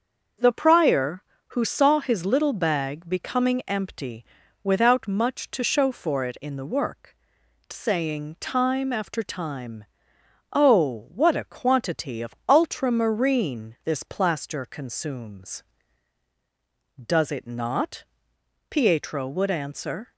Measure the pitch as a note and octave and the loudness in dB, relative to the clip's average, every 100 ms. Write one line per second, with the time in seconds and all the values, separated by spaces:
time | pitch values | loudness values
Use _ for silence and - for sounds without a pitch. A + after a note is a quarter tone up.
0 | _ _ _ _ B3 - D#4+ E4+ D#4+ D3+ | _ _ _ _ 2 4 6 6 6 4
1 | C3 F3+ _ _ _ B3 A3+ - C#4+ D4+ | 0 -4 _ _ _ -2 -2 4 4 4
2 | C4+ G#3 F3 C4+ D4+ G#3+ D#3+ D3 C3+ D3+ | 0 -2 2 2 2 0 0 2 0 -6
3 | F3 F3+ - B3+ B3+ B3 - G3 F#3+ - | -6 -6 -2 0 0 0 -2 -4 -4 -6
4 | B2+ A2+ - _ _ _ G3 F#3+ A#3 B3 | -8 -8 -16 _ _ _ 0 4 4 4
5 | - G3 A#3+ - - - A#3+ - C4+ - | 0 0 -2 -4 -10 -6 -2 2 0 0
6 | E3 C#3 B2+ A#2+ D3 C#3 C3+ C4 A3 - | -2 0 -2 -4 -8 -6 -4 -2 -2 -6
7 | - _ _ _ _ _ _ - - F3+ | -20 _ _ _ _ _ _ -6 -2 0
8 | D#3+ D3+ D3 D#3+ - B3+ B3+ C4 C4+ A#3 | -2 -4 -8 -10 -4 0 0 0 -2 -4
9 | G#3 - G#3 - D#3+ C3+ A#2+ A2 G#2 _ | -4 -6 -6 -6 -6 -6 -8 -10 -14 _
10 | _ _ _ _ _ C#4+ D4 G#3+ C#3+ A#2 | _ _ _ _ _ 4 6 6 4 -2
11 | A#2 F3 D#4+ F3+ - - B3 C4 - D#3 | -12 2 2 2 -4 -4 2 2 0 -6
12 | C#3 A2+ A#2 - - C#4+ E4 - B3+ A#3 | -6 -6 -8 -8 4 4 4 -2 0 2
13 | A3+ G#3+ C4+ C4 E3+ A#2 A2 A2+ - D#3 | 0 2 2 2 0 -4 -10 -8 -4 -4
14 | - - F3+ D#3+ - D3 B2+ - C3 - | -6 0 0 0 -4 -8 -8 -8 -8 -6
15 | D#3 C3 A2 G2 F#2+ - _ _ _ _ | -6 -6 -10 -14 -14 -16 _ _ _ _
16 | _ _ _ _ _ _ _ _ _ - | _ _ _ _ _ _ _ _ _ -18
17 | A2+ E3 D#3 C#3 A#2 A#2+ A#2+ C3+ D#4 - | 0 0 0 -4 -6 -6 -2 -2 -4 -8
18 | - _ _ _ _ _ _ D4+ A#3 D#3+ | -20 _ _ _ _ _ _ 2 2 2
19 | - D3 C3 D#3 F#3+ E3+ C#3+ D3 D#3+ E3 | -2 -6 -4 -2 -2 -2 -6 -8 -6 -8
20 | A#3+ | -8